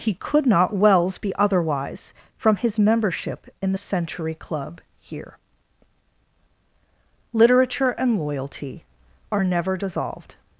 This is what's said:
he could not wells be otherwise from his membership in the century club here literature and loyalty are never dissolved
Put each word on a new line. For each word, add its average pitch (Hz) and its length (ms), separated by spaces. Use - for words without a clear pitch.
he 202 140
could 294 320
not 185 280
wells 190 440
be 202 160
otherwise 160 760
from 214 200
his 214 240
membership 214 680
in 190 120
the 190 40
century 165 600
club 160 440
here - 400
literature 254 640
and 240 220
loyalty 143 640
are 196 120
never 180 320
dissolved 175 600